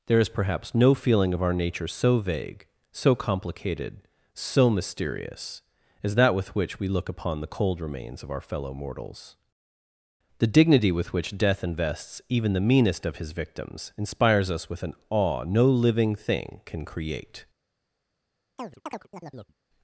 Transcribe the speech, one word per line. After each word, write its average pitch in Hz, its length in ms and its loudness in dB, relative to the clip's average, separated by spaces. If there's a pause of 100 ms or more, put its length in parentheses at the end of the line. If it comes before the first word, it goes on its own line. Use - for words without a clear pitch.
There 117 120 6
is 110 100 2
perhaps 95 460 -4
no 127 200 6
feeling 101 380 2
of 87 100 -2
our 90 120 2
nature 87 340 -2
so 123 300 2
vague, 76 480 -6 (260)
so - 220 4
complicated, 87 880 -4 (320)
so - 360 2
mysterious, 69 920 -6 (400)
as 104 120 -2
that 120 200 6
with 95 200 -4
which 92 260 -2
we 98 80 -2
look 92 200 -2
upon 82 320 -4
the 78 60 -6
cold 92 340 -2
remains 71 420 -8
of 71 80 -14
our 69 100 -4
fellow 69 320 -8
mortals. 67 640 -10 (1000)
The 117 80 2
dignity 135 440 6
with 85 220 -2
which 92 240 -4
death 98 260 2
invests 82 680 -4
even 110 240 0
the 92 60 2
meanest 110 440 4
of 82 120 -4
his 78 160 -8
victims - 640 -10
inspires 104 520 2
us 80 200 -4
with 82 120 -8
an 82 120 -6 (160)
awe 87 340 0
no 107 220 4
living 117 500 4
thing - 480 -6
can 80 200 -8
create. 78 600 -8 (2500)